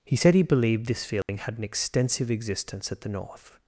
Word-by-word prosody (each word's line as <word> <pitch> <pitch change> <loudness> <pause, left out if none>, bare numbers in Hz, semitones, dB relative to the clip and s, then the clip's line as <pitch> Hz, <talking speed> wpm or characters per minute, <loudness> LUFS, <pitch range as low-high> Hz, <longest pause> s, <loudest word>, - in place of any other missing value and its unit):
He 140 - -1
said 175 +8 +7
he 190 - +7
believed 115 -7 +2
this 120 -3 -2
feeling 100 -2 -4
had 110 - -8
an 110 - -8
extensive 125 +4 0
existence 100 -3 -4
at - - -9
the - - -9
North. 100 -3 -11
115 Hz, 210 wpm, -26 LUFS, 100-125 Hz, -, said